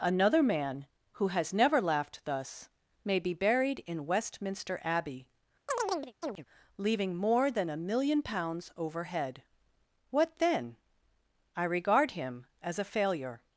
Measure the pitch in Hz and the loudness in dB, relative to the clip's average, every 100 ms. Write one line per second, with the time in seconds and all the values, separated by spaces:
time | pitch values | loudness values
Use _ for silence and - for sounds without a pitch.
0 | 180 185 202 320 269 160 139 135 139 _ | 0 4 6 6 4 2 -2 -4 -10 _
1 | _ - 196 180 156 196 269 285 180 151 | _ -2 0 0 0 4 4 4 2 0
2 | 147 - - 135 135 - - _ _ _ | -2 -8 -4 -4 -4 -14 -20 _ _ _
3 | 202 190 180 170 196 247 269 277 - 165 | -2 0 0 2 2 4 2 -2 -6 -6
4 | 143 190 - - 196 190 - 185 160 170 | 0 0 0 -6 -6 -6 -6 -6 0 -2
5 | 160 131 127 _ _ _ - 494 427 349 | -2 -12 -16 _ _ _ -6 -2 -2 -2
6 | 254 _ 302 190 147 - _ - 202 196 | -6 _ -8 -8 -14 -20 _ -4 -2 0
7 | 190 175 208 233 277 226 170 151 175 233 | -2 0 2 4 2 0 -2 -4 -2 0
8 | 277 302 294 214 165 165 - - 160 160 | 2 0 0 -4 -2 -4 -8 -8 -6 -4
9 | 170 175 135 131 _ _ _ _ _ _ | -4 -4 -4 -6 _ _ _ _ _ _
10 | _ 269 330 - 339 277 120 117 _ _ | _ 0 0 2 2 2 -2 -12 _ _
11 | _ _ _ _ _ - 175 175 175 226 | _ _ _ _ _ -4 0 0 4 4
12 | 285 175 131 123 123 _ 175 170 196 220 | 4 -2 -6 -8 -16 _ -6 -4 -2 0
13 | 196 170 131 117 _ | 0 0 -4 -10 _